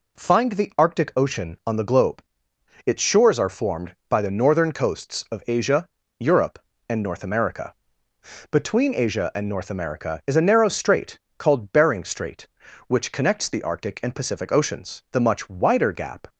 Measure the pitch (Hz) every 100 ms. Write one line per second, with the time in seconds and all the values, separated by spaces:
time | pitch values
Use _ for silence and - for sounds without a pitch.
0 | _ _ - 190 247 202 208 - 165 -
1 | 151 - 135 - 85 82 - 110 104 127
2 | 95 - _ _ _ _ _ _ - -
3 | - 202 233 123 95 - 107 85 90 _
4 | _ 113 101 101 131 156 165 147 120 80
5 | - - - 107 - 120 117 143 175 _
6 | _ _ 120 170 80 - _ _ - 113
7 | 101 85 98 107 101 - - _ _ _
8 | _ _ - - - 151 - 226 277 175
9 | 113 104 87 101 104 98 - 95 80 78
10 | 85 78 - 143 175 226 220 - - 175
11 | - - _ _ 156 139 101 147 160 104
12 | 82 - 82 - - _ - - _ 123
13 | - - 143 214 - 107 82 85 104 -
14 | 123 127 - 98 95 143 147 98 - -
15 | _ 131 117 104 - 92 131 247 123 82
16 | 76 62 -